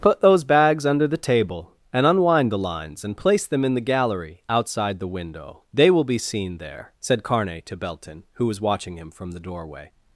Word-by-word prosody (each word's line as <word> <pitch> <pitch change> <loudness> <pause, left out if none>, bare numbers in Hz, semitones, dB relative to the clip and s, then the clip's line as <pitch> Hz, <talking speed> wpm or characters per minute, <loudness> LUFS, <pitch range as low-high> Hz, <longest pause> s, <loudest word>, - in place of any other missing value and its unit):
"Put 205 -1 +3
those 190 -3 +7
bags 150 +1 +4
under 145 +1 +2
the 155 - -2
table, 105 - -1 0.2
and 130 +3 +3
unwind 165 -8 +4
the 105 - -2
lines 80 -5 -7
and 105 0 -7
place 200 - +1
them 140 -3 -2
in 130 -1 0
the 125 - -2
gallery 105 - -2
outside 105 -4 -2
the 95 - -7
window. 90 -3 -12
They 150 +6 +6
will 165 -3 +3
be 125 -4 -2
seen 95 -5 -5
there," 85 - -15
said 125 -4 0
Carne 100 -9 -3
to - - -12
Belton, 80 +2 -11
who 120 - -2
was 105 -3 -5
watching 100 -4 -3
him 80 -1 -16
from 90 +2 -13
the 90 - -13
doorway. 85 -5 -13
110 Hz, 205 wpm, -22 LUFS, 90-145 Hz, 0.2 s, those